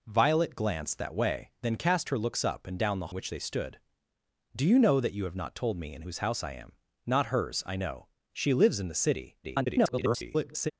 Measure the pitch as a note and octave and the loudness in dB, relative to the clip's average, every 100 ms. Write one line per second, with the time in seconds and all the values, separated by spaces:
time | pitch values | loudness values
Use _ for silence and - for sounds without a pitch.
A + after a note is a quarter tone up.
0 | - A2 C3 D#3+ D#3+ C3+ G#2+ D#2+ D2 - | 0 4 4 4 2 0 0 0 -4 -6
1 | - E2+ A2+ C2 - _ A#2 A2+ E3+ F3+ | -4 0 0 0 -8 _ -4 0 0 0
2 | - B2 A2+ - A2 C2 - F2+ G#2+ G2 | 0 -2 -2 -2 -2 -4 -8 -2 0 0
3 | E2+ F#2 - D2+ - B2+ C#2 - _ _ | -4 -6 -6 -8 -4 -4 -6 -10 _ _
4 | _ _ _ _ _ - D3 B3+ A3 C#3 | _ _ _ _ _ -2 4 6 8 6
5 | A#2+ G2 F#2 F2+ D#2+ - A#2+ F2+ D2+ C#2+ | 2 -2 -4 -4 -6 -2 -2 -2 -6 -8
6 | E2 - G#2 A#2 D2 C2 A1 _ _ _ | -10 -4 -4 -2 -6 -10 -14 _ _ _
7 | - C3 A2+ B2 D2 - - F#2+ F2+ B1+ | -2 0 2 0 0 -4 -4 -2 -2 -4
8 | - _ _ - D3 C3 G#3+ G#2+ F2+ D#2 | -14 _ _ -2 2 6 4 4 -4 -2
9 | - F#2 B1 _ - C2 - - G#3 - | 0 0 -4 _ -6 -2 0 2 2 2
10 | - B2 A#2+ D#3 C#3 - D#3+ | 0 0 0 -2 -2 -6 -6